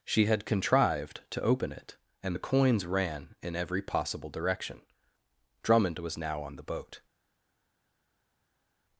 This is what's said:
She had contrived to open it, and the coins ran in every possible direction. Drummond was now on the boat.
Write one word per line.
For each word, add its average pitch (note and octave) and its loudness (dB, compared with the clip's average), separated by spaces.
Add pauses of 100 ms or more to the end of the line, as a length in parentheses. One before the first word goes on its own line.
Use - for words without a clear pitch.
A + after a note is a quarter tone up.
She - 4
had G#2+ 2
contrived F#2+ 2
to - -6
open A2 2
it, - -14 (260)
and F2+ -2
the E2+ -2
coins B2+ 2
ran E2+ -2
in E2+ -4
every F2 -2
possible D2+ -4
direction. E2 -4 (800)
Drummond G2 4
was E2+ -6
now D#2 -4
on C#2+ -10
the D2 -16
boat. - -8 (2000)